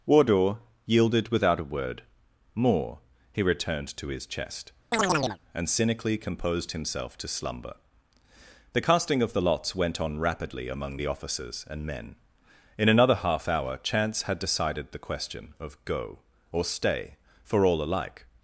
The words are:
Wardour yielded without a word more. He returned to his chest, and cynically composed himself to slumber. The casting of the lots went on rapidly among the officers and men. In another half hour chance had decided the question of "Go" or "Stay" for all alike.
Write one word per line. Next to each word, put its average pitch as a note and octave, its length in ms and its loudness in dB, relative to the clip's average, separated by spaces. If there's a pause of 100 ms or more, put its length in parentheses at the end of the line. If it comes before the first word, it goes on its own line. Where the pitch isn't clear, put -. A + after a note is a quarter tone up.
Wardour A2+ 500 6 (280)
yielded A2+ 440 4
without F#2 300 2
a D2+ 100 -8
word C2 340 -6 (520)
more. E2 440 0 (340)
He G#2+ 100 -2
returned E2+ 520 0
to - 120 -10
his C2+ 180 -8
chest, - 480 -10 (800)
and E2+ 160 -4
cynically A2+ 480 0
composed F2 560 -4
himself C#2+ 460 -8
to D#2+ 100 -10
slumber. - 460 -8 (1000)
The A#2+ 80 2
casting D#3+ 400 2
of A2 140 2
the G2 80 4
lots E2 320 2
went F2 260 0
on D#2 180 -2
rapidly D#2 500 -2
among C#2 300 -6
the C#2+ 120 -4
officers C#2 600 -8
and D2+ 200 -8
men. A1+ 260 -10 (640)
In G#2+ 100 4
another A#2 280 8
half E2 320 0
hour C2+ 300 -2
chance A2 460 -2
had F#2+ 140 -4
decided D#2 540 -4
the - 140 -12
question C2+ 520 -8
of D2+ 280 -12
"Go" A#1 340 -6 (320)
or E2+ 140 0
"Stay" C2+ 500 -4 (260)
for G2+ 220 2
all E2+ 180 4
alike. D#2 440 -4 (180)